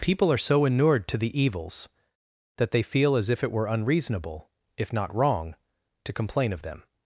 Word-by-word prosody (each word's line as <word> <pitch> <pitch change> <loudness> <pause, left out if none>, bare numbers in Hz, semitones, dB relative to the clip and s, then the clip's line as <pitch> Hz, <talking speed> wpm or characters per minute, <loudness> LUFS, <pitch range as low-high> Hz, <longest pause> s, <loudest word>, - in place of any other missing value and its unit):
People 185 -1 +3
are 140 - +3
so 145 +4 +3
inured 135 - +3
to 95 - 0
the 115 +6 -3
evils 95 -13 -1 0.7
that - - 0
they 120 - +3
feel 140 +4 +2
as 115 -4 +1
if 120 +2 -1
it 130 - 0
were 110 -1 -2
unreasonable, 110 - -2 0.3
if - - -5
not - - -3
wrong, 80 0 0 0.5
to - - -6
complain 115 +2 -2
of 90 -5 -8
them. - - -12
120 Hz, 185 wpm, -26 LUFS, 105-140 Hz, 0.7 s, People